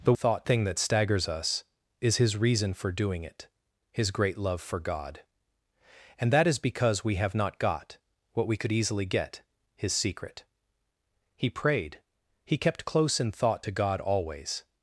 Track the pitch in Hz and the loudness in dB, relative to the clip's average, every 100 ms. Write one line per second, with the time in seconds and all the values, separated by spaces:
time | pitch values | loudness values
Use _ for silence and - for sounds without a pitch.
0 | - 120 120 107 - 120 101 87 - 110 | 4 4 2 0 2 2 2 -2 0 2
1 | 104 101 92 80 - - - _ _ _ | 2 0 0 -4 -4 -4 -8 _ _ _
2 | 123 110 117 101 117 113 104 92 98 90 | 0 4 2 4 2 2 0 -2 -4 -2
3 | 104 90 80 - - _ _ _ _ - | -2 -2 -8 -14 -20 _ _ _ _ -4
4 | 101 104 98 101 98 90 - 92 82 80 | -2 0 0 0 -2 -2 -4 -6 -4 -6
5 | 69 69 _ _ _ _ _ _ _ - | -8 -14 _ _ _ _ _ _ _ -20
6 | - - 120 139 165 135 127 - 120 104 | -20 -2 4 6 4 2 -2 2 2 2
7 | 110 95 101 110 98 - 107 78 - - | 0 0 0 0 -2 0 -2 -2 -8 -20
8 | _ _ _ - 107 110 107 110 107 101 | _ _ _ -4 -2 -2 0 0 0 -2
9 | 95 107 76 - _ _ _ _ 98 - | 0 -2 -2 -10 _ _ _ _ -4 0
10 | 101 - - - _ _ _ _ _ _ | -2 -4 -12 -14 _ _ _ _ _ _
11 | _ _ _ _ 123 - 147 139 78 - | _ _ _ _ -4 -2 0 0 -4 -12
12 | _ _ _ _ - - 165 - - 160 | _ _ _ _ -4 0 0 -2 0 2
13 | 156 - 117 - 117 98 - 95 101 95 | 2 0 -2 0 0 0 -4 -2 0 0
14 | 95 98 80 73 73 - _ _ | 0 0 -2 -8 -8 -10 _ _